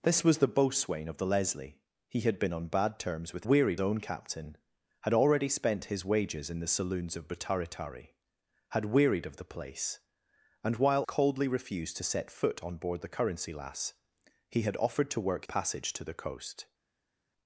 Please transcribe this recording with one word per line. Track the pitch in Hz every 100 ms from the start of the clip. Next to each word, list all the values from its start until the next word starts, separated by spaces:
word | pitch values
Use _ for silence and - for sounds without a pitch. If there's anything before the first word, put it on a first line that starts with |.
This | 170 165
was | 165 156
the | 131
boatswain | 139 139 - - 78 78
of | 78
the | 95
Leslie; | 101 92 - 69 - _ _ _
he | 123
had | 113 101
been | 95
on | 85
bad | 82 98 107 110
terms | 92 80 82
with | 85
wearied | 110 143 123 87
own | 95 107
captain, | - 73 - - 76 76 _ _ _ _
had | 107
already | 113 143 147 139
spent | - 120 104 -
his | 101 92
wages | 107 101 78 73
in | 85
the | 85
saloons | - 92 90 85 85
of | 76
Butaritari, | 87 - 95 85 - 76 65 - _ _ _ _ _ _
had | 113 104
wearied | 127 143 92 78
of | -
the |
place, | 92 87 69 - - - _ _ _ _ _ _
and | 110 113
while | 139 139
coldly | - - 143 131 139
refused | 123 - 92 82 -
to |
set | - 90 -
foot | - 113 -
on | 87 85
board | 90 87
the | -
Currency | - 117 85 -
Lass, | 73 69 - - _ _ _ _ _ _
he | 120
had | 107 98
offered | 113 - 139
to | -
work | 95 90
passage | - 101 - - -
to | -
the | 80
coast. | - 76 65 - - - _ _ _ _ _ _ _